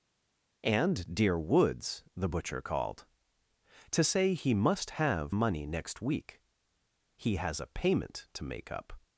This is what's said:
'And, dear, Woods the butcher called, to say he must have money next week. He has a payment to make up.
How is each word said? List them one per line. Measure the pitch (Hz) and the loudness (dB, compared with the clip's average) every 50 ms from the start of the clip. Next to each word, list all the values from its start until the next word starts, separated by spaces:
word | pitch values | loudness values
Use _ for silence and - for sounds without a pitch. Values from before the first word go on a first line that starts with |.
| _ _ _ _ _ _ _ _ _ _ _ _ - | _ _ _ _ _ _ _ _ _ _ _ _ 0
'And, | 113 110 110 143 202 175 104 87 - 87 | 2 2 4 4 2 0 0 -4 -4 0
dear, | 98 110 98 87 85 | 2 4 4 4 2
Woods | 76 82 120 180 160 82 64 60 - - - - _ - _ | 0 2 4 4 4 4 0 -4 -8 -10 -10 -12 _ -16 _
the | 90 92 | -4 -2
butcher | 87 71 85 - - 69 64 | -2 -2 -2 -4 -4 -8 -8
called, | - - 80 69 58 52 52 - - _ _ _ _ _ _ _ _ _ _ _ _ _ - - - - | -6 -4 -4 -2 -2 -4 -6 -10 -20 _ _ _ _ _ _ _ _ _ _ _ _ _ -20 -20 -12 -2
to | - - 156 | 2 2 2
say | - - 190 190 190 185 | 2 2 2 2 2 0
he | - - 139 117 | 2 2 4 4
must | 98 104 151 196 - - - | 6 6 4 2 2 -4 -10
have | - - 156 147 104 82 73 73 | -2 0 0 2 2 0 -2 -2
money | 98 104 117 113 87 76 73 | 0 0 2 2 0 -2 -4
next | 73 80 82 - - - - | -4 -6 -6 -6 -8 -10 -6
week. | - 131 156 85 - - - _ _ _ _ _ _ _ _ _ _ _ _ _ _ _ _ | -4 -2 -2 -4 -4 -10 -20 _ _ _ _ _ _ _ _ _ _ _ _ _ _ _ _
He | _ - 120 101 | _ -2 0 0
has | 82 87 85 76 - | 0 -2 -4 -4 -4
a | 71 | -8
payment | - _ - - 185 190 117 64 - - - - _ _ | -8 _ -2 0 2 2 2 0 -4 -10 -16 -16 _ _
to | - 80 | -10 -8
make | 67 64 - - - | -8 -8 -10 -10 -10
up. | - 50 - - - - _ _ _ | -10 -10 -10 -12 -18 -18 _ _ _